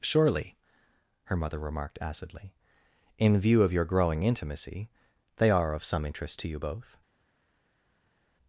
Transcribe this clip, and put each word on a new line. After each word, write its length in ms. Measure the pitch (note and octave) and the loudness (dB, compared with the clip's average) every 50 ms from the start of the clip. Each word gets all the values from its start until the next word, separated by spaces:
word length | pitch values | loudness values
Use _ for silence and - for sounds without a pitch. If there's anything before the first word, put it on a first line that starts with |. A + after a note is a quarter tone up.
| - | -4
"Surely," 520 | - - D#3 D#3 D3 F#2 D2+ - - _ _ _ _ _ _ _ _ _ _ _ _ _ _ _ | 2 2 4 4 4 2 0 -4 -8 _ _ _ _ _ _ _ _ _ _ _ _ _ _ _
her 120 | - G2 | -4 -2
mother 220 | F2 D#2+ D#2 D#2 D2+ | -2 -2 -2 -4 -6
remarked 400 | D2+ D2+ D2 D2+ D2 D2 _ - | -6 -6 -6 -6 -6 -8 _ -10
acidly, 540 | E2 D#2+ D#2 - - - - - - F#2+ _ _ _ _ _ _ _ _ _ _ _ _ _ _ | -8 -8 -8 -8 -10 -12 -14 -16 -18 -18 _ _ _ _ _ _ _ _ _ _ _ _ _ _
"in 200 | A2+ G#2+ G#2 G2+ | 4 4 4 4
view 220 | F#2 A2 A#2 A2+ | 4 6 6 6
of 100 | G2+ F2 | 6 4
your 140 | F2+ F2 E2+ | 4 0 0
growing 380 | E2 F#2 F#2 F2+ E2+ D#2+ D#2 F2+ | 2 2 2 2 2 2 2 0
intimacy 640 | A#2 B2 - - D2+ D2 - - - - F2+ G#2+ - _ _ _ _ _ _ _ _ _ | 0 0 -2 -4 -8 -8 -8 -8 -10 -10 -12 -12 -14 _ _ _ _ _ _ _ _ _
they 160 | - A2+ A2 | 0 2 4
are 240 | G2+ F2+ E2+ D#2 D2+ | 4 2 2 0 -4
of 80 | D#2 - | -4 -2
some 240 | - - D#2+ D2+ | -2 -2 -2 -2
interest 320 | D2 D2 - D2+ C#2+ - - | -4 -6 -8 -10 -10 -8 -8
to 80 | - | -8
you 120 | E2+ D#2 D2 | -8 -6 -6
both?" 380 | D#2+ D2 D#2+ A2+ B2 _ - _ _ _ _ _ _ _ _ _ _ _ _ _ _ _ _ _ _ _ _ _ _ _ _ _ _ _ _ _ _ | -6 -8 -8 -10 -14 _ -20 _ _ _ _ _ _ _ _ _ _ _ _ _ _ _ _ _ _ _ _ _ _ _ _ _ _ _ _ _ _